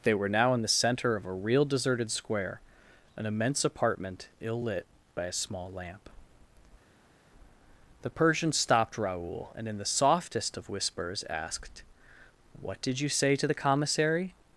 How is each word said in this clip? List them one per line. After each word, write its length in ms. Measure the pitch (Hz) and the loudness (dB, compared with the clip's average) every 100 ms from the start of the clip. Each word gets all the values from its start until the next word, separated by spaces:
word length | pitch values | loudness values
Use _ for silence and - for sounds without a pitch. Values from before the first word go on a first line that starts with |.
They 100 | - | 4
were 160 | 104 101 | 2 2
now 240 | 104 127 | 4 4
in 80 | 123 | 4
the 60 | 110 | 2
center 480 | - 117 127 123 | 2 2 2 0
of 100 | 107 | -2
a 80 | 87 | -4
real 320 | 92 104 131 | -6 2 4
deserted 460 | 147 135 135 123 110 | 4 2 0 0 -2
square, 500 | - - 107 92 98 - - - - _ - | -6 -4 -2 -2 -8 -16 -20 -20 -20 _ -6
an 80 | |
immense 380 | 110 107 117 143 | -4 0 0 0
apartment 640 | - - 117 - 95 92 - _ | -2 2 0 0 -8 -10 -16 _
ill 220 | 113 117 | -6 -4
lit 240 | 117 92 - _ _ | -2 -4 -6 _ _
by 100 | - | -8
a 80 | 90 | -6
small 380 | - - 92 92 | -6 -6 -8 -8
lamp. 340 | 92 87 98 - - - - - - - - _ _ _ _ _ - - - - - - - | -10 -12 -14 -18 -20 -20 -20 -20 -20 -20 -20 _ _ _ _ _ -20 -20 -20 -20 -20 -20 -12
The 80 | 127 | -12
Persian 420 | - 160 156 160 | 2 4 4 0
stopped 460 | - - 117 110 - | 0 4 4 4 0
Raoul 520 | 101 90 85 - - - | -2 -2 -6 -8 -10 -8
and, 100 | 110 | -8
in 120 | 104 | -6
the 80 | 101 | -4
softest 680 | - 139 160 - 113 - - | 4 4 4 2 -4 -4 -8
of 120 | - | -8
whispers, 560 | 101 - - 87 101 - | -6 -4 -4 -6 -6 -6
asked: 540 | 80 80 - - - - - - - - _ _ | -6 -6 -8 -12 -16 -20 -20 -20 -20 -20 _ _
"What 280 | - 82 98 | -12 -10 -4
did 180 | 131 127 | -4 -2
you 80 | 143 | -2
say 260 | - 139 | 2 2
to 140 | 139 143 | 4 2
the 80 | |
commissary?" 760 | 139 143 139 156 - 156 165 185 - _ | 2 2 2 2 2 2 2 -2 -10 _